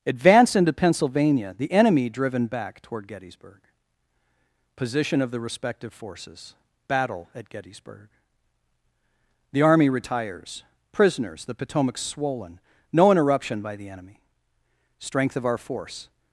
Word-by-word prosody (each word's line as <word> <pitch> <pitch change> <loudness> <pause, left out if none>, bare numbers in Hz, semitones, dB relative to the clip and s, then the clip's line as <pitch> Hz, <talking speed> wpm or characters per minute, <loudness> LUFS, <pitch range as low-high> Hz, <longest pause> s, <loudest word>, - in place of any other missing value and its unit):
Advance 195 - +6
into 175 -6 +3
Pennsylvania. 145 - 0
The 140 +6 -7
Enemy 185 - +4
driven 125 0 -3
back - - -9
toward 110 -4 -12
Gettysburg. 95 -4 -19 1.2
Position 140 +3 -2
of 130 - -3
the 120 0 -7
Respective 115 0 -9
Forces. - - -17 0.3
Battle 130 -11 -3
at - - -16
Gettysburg. 105 +1 -18 1.4
The 140 - 0
Army 155 -2 +6
Retires. 120 -4 -7 0.3
Prisoners. 165 - 0
The 125 - -9
Potomac 135 +1 -3
swollen. 120 - -7 0.3
No 180 +6 +7
Interruption 140 - +1
by 105 0 -9
the 100 -1 -15
Enemy. 95 +1 -20 0.8
Strength 135 +1 -3
of 135 - -5
our 120 -1 -1
Force. - - -11
130 Hz, 120 wpm, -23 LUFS, 105-150 Hz, 1.4 s, No